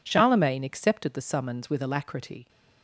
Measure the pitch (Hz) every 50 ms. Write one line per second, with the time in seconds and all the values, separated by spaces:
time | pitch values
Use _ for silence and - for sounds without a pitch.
0 | _ - - 208 220 254 254 208 156 135 131 135 135 135 - - - 208 220 -
1 | - 135 123 135 127 - - 143 131 127 120 123 120 - 151 131 135 131 139 143
2 | - - - 135 127 - - 120 123 _ _ _ _ _ _ _